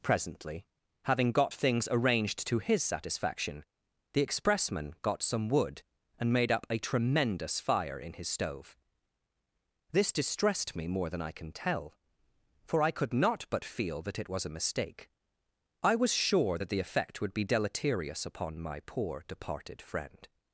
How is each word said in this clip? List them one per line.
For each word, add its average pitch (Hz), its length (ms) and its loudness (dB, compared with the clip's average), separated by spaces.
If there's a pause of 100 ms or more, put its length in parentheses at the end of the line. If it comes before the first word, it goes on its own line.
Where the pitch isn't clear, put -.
Presently, 82 640 -2 (400)
having 123 260 4
got 143 220 4
things 120 400 2
arranged 120 560 2
to 117 120 2
his 208 240 2
satisfaction, - 800 -4 (480)
the 143 80 4
expressman 101 720 0 (100)
got 104 180 0
some 110 280 -2
wood 107 340 2 (340)
and 117 160 2
made 120 180 4
up 113 180 2
a 113 100 0
tremendous 120 800 0
fire 80 400 0
in 82 140 -10
his - 160 -8
stove. 71 500 -6 (1120)
This 202 220 4
distressed - 600 0
me 82 120 -2
more 90 220 0
than 85 120 -4
I 80 100 -4
can 80 200 -12
tell, 85 440 -4 (680)
for 160 160 2
I 156 100 4
could 131 220 -2
not 196 360 2
but - 160 -2
feel 82 380 -4
that 98 160 -4
it - 100 -8
was 92 160 -4
a 80 100 -6
mistake. - 540 -4 (760)
I 208 120 6
was 233 180 2
sure 107 460 2
that 87 120 -4
the 101 100 2
effect - 420 -2
would 101 140 -2
be 107 100 2
deleterious 104 800 0
upon 80 360 -6
my 76 200 -6
poor 82 460 -4
departed - 560 -8
friend. - 460 -8 (240)